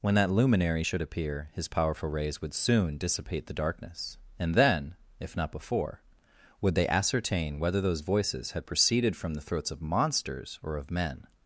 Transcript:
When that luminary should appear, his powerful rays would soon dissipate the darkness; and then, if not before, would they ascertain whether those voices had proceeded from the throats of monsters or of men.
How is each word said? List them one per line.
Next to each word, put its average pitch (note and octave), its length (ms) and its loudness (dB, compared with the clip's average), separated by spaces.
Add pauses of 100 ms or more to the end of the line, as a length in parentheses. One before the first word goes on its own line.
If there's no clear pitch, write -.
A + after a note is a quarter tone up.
When G2+ 140 4
that G2 160 6
luminary F#2 520 4
should E2 200 0
appear, D2 520 -4
his F2 140 -6
powerful D#2+ 420 0
rays D2+ 320 -2
would D2+ 140 -6
soon F2+ 440 2
dissipate - 480 -4
the D2+ 60 -10
darkness; D#2 640 -6 (220)
and E2 160 0
then, F2+ 400 4 (240)
if D2+ 160 -10
not D#2+ 160 -2
before, - 520 -4 (580)
would F2+ 160 2
they F2 100 4
ascertain E2+ 720 0
whether F2+ 220 2
those F2 200 0
voices F#2 520 -2
had E2+ 140 -6
proceeded A#2 500 2
from D#2+ 180 -4
the D2+ 60 -4
throats D#2 320 -4
of C#2+ 100 -8
monsters F2 800 -2
or D#2 160 -6
of C#2+ 140 -8
men. E2 360 -4 (180)